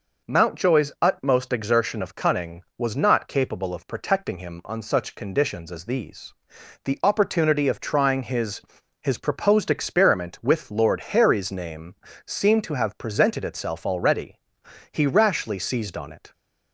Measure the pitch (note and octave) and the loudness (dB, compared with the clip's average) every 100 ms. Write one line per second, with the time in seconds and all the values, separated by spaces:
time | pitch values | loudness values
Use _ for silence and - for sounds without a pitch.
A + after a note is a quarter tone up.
0 | _ _ - C#3+ A3 - F#3 D#3 C#3+ - | _ _ -2 2 2 2 4 4 2 0
1 | E3+ - C#3 B2+ - A#2+ G#2 A#2 A2+ A2+ | 0 2 2 2 2 -4 2 2 2 -6
2 | F#2 - F3+ G#2+ E2+ E2+ _ - A#2+ A2 | -8 -2 -2 -2 -6 -12 _ -6 -4 0
3 | G3+ D3+ - C#3 C3 G2 F#2 F2 - A2+ | 2 2 2 -2 -2 -2 -4 -6 -8 -10
4 | - G3 - F#2 F2+ E2+ - A2+ G#2+ C3+ | 0 0 0 -8 -10 -12 -8 -8 -2 -2
5 | - - G#2 G2+ C#3+ F#2 E2+ E2+ F#2 C3 | -2 -10 -4 -2 -2 -4 -10 -10 -6 -6
6 | E2 - - _ _ - - - - C#3 | -6 -14 -20 _ _ -20 -20 -10 -6 0
7 | G3 G#3 G3 - D#3 D3 C#3 A#2+ - D3 | 0 2 0 2 2 2 0 -2 -2 2
8 | C#3 C3+ A2 B2 A2 - _ _ _ _ | 2 0 -2 -2 -2 -6 _ _ _ _
9 | C#3+ B2 - C#3+ - G#3+ - C#3+ - - | -4 -2 -2 0 4 4 2 -4 0 2
10 | F#3 G2 F2 - A#2 D#3 - G#2+ A2+ F#2 | 4 2 -2 -4 0 0 0 2 2 2
11 | - A3+ G#3 A2 F2+ F#2 E2+ D#2+ E2 - | 0 2 4 2 -2 -6 -8 -10 -14 -18
12 | - - - - G3+ A3 - C3+ A2 - | -20 -20 -12 0 2 2 0 -2 -2 -2
13 | A#2 G#2 G3+ C#3 F#2 - F#2+ E2 G2+ F#2 | -6 2 2 2 -6 -6 -6 -4 -4 0
14 | A#2 A#2+ D2+ _ _ _ - - - - | 0 0 -6 _ _ _ -20 -20 -10 -2
15 | C#3+ E3 A3 D#3+ - G2 - B2 G#2 E2+ | 2 4 2 0 -6 -6 -4 -4 -4 -8
16 | D2 D#2 - _ _ _ _ | -10 -16 -20 _ _ _ _